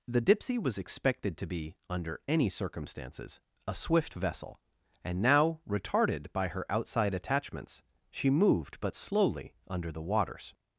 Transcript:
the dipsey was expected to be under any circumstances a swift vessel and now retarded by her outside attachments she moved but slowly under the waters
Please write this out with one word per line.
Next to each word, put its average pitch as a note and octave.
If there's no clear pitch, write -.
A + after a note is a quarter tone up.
the A#2+
dipsey G#3
was D3+
expected -
to F#2
be D#2+
under E2
any D3
circumstances C#2
a -
swift -
vessel -
and F2+
now D3
retarded G#2
by F#2+
her F#2
outside G#2+
attachments -
she -
moved C#3
but G2
slowly A2+
under F2
the D#2
waters F#2+